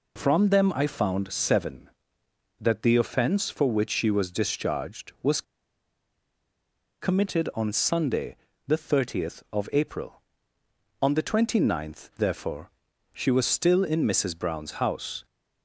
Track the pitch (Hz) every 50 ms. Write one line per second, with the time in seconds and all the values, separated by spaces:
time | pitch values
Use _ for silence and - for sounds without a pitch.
0 | _ _ _ - - 139 147 175 208 196 196 196 196 196 - 131 147 147 - -
1 | 110 95 92 98 98 - - - - - 123 101 82 80 67 62 - - _ _
2 | _ _ _ _ _ _ _ _ _ _ _ _ 110 113 107 - - 120 117 120
3 | 113 - - 131 117 135 190 196 - - - - 147 131 110 107 107 - - -
4 | - 110 104 101 95 87 90 110 104 - - - - 95 76 69 67 80 110 -
5 | - - - _ - 135 151 - _ _ _ _ _ _ _ _ _ _ _ _
6 | _ _ _ _ _ _ _ _ _ _ _ _ _ _ _ _ _ _ _ _
7 | - - 185 190 202 196 - 165 160 156 - 113 110 107 104 - - - 165 170
8 | 160 131 104 78 69 62 - _ _ _ _ _ _ - 151 160 - - 151 135
9 | 127 - - 98 82 82 - - - _ - 104 98 - - 143 151 - - -
10 | 67 - - _ _ _ _ _ _ _ _ _ _ _ _ _ _ _ _ _
11 | 139 139 147 156 151 - - 220 233 226 - 220 156 110 90 76 78 78 76 -
12 | - - _ - 107 95 85 - - 87 76 73 80 - _ _ _ _ _ _
13 | _ _ _ - - 135 123 127 120 - - - - 170 180 190 196 - 156 165
14 | 147 110 95 - - 95 85 82 - 85 80 78 78 - - - 127 110 87 -
15 | - - - - - _ _ _ _ _ _ _